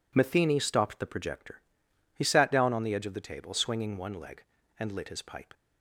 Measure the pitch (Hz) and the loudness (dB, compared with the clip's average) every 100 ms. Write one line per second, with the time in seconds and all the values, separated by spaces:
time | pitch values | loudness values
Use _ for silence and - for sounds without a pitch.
0 | _ 135 127 175 165 143 - 123 107 - | _ 2 4 4 4 2 2 2 0 -2
1 | - 98 85 69 - - _ _ _ _ | -8 -6 -6 -8 -14 -20 _ _ _ _
2 | _ _ 143 156 135 135 127 113 113 104 | _ _ 4 4 6 4 4 2 -2 -2
3 | 104 98 - 69 85 95 - 113 107 98 | -4 -8 -10 -12 -6 -4 -2 -2 -4 -6
4 | 95 95 67 65 _ _ _ _ 110 98 | -8 -10 -12 -16 _ _ _ _ -6 -6
5 | - - - - - - _ _ | -8 -12 -12 -14 -14 -20 _ _